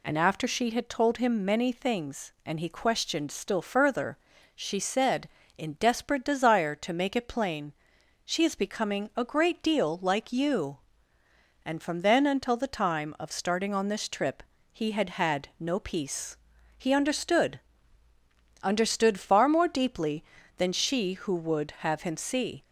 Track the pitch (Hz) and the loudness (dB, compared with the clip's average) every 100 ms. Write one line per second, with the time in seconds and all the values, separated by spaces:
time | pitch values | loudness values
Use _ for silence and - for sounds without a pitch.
0 | - 151 175 - 247 - 240 226 233 - | -4 2 2 2 -4 -2 -2 -2 -6 0
1 | 226 226 247 226 190 220 247 247 262 208 | 2 2 0 0 0 0 0 -2 -2 -2
2 | 143 - - _ - 156 165 - 233 220 | -6 -10 -18 _ -8 -6 -6 -2 -2 0
3 | - 160 143 - - 190 - 254 285 190 | -2 -4 -6 -8 -4 -4 0 2 4 2
4 | 127 120 _ _ _ - - 196 - 254 | -6 -8 _ _ _ -14 -6 -4 -2 0
5 | 262 156 - _ _ - 156 147 226 247 | 2 0 -4 _ _ -10 -10 2 2 2
6 | - 285 247 277 247 208 151 147 - 170 | -2 -2 0 4 6 6 2 -4 -6 -4
7 | 190 240 240 - 202 151 147 _ _ _ | -2 -2 -4 -4 -4 -4 -8 _ _ _
8 | _ _ - - 320 - 202 - 208 202 | _ _ -8 0 0 0 -4 -2 -2 -2
9 | 208 - 240 294 349 330 - 302 156 175 | -4 -6 -2 2 2 0 0 2 0 0
10 | 185 202 - 247 294 247 143 143 _ _ | 0 0 0 -2 0 0 -2 -8 _ _
11 | _ _ _ _ _ _ - 160 - 170 | _ _ _ _ _ _ -8 -8 -6 0
12 | 190 247 285 277 254 240 262 - 190 160 | 4 6 6 2 0 -2 -2 0 0 0
13 | 151 - - - - 180 202 196 202 214 | -4 -10 -10 -6 -2 -2 0 -2 -2 -4
14 | - - 147 - - _ _ - 220 214 | -6 -2 -2 -4 -20 _ _ -4 -4 -2
15 | 190 185 165 143 - _ 165 190 - 175 | -4 0 0 0 -4 _ -4 -4 -2 -4
16 | 139 - - - _ _ - _ 262 277 | -4 -8 -10 -16 _ _ -20 _ 2 2
17 | 285 285 - 339 147 139 _ _ _ - | 2 -2 2 2 2 -2 _ _ _ -20
18 | _ _ _ _ _ _ 190 208 220 - | _ _ _ _ _ _ -2 2 0 4
19 | 226 196 - 196 269 320 349 277 254 - | 4 4 4 6 6 4 2 2 -2 0
20 | 156 147 _ - - - 180 175 - 262 | -4 -4 _ -20 -20 -2 -2 0 -2 0
21 | 180 185 - 175 160 151 147 - 165 156 | -2 -4 -2 -2 0 -2 -2 -4 -2 -2
22 | 185 160 - 254 202 143 _ | -4 -6 -4 -4 -4 -8 _